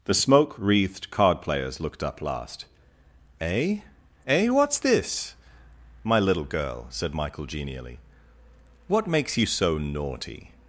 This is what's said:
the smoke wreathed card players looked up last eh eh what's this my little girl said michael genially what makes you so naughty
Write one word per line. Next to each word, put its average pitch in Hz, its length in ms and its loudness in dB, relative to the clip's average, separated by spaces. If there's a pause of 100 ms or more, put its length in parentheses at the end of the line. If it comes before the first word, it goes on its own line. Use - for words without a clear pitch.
the 98 80 0
smoke 139 440 4
wreathed 98 540 2
card 90 300 4
players 67 400 -4
looked 78 220 -6
up 71 180 -6
last 65 460 -8 (760)
eh 127 380 -2 (480)
eh 175 220 2
what's 285 300 2
this - 580 0 (680)
my 113 160 4
little 92 260 2
girl 67 460 -4
said 78 240 -6
michael 73 320 -6
genially 65 540 -8 (880)
what 208 200 0
makes 156 300 0
you 113 100 4
so 82 320 0
naughty 71 760 -6 (140)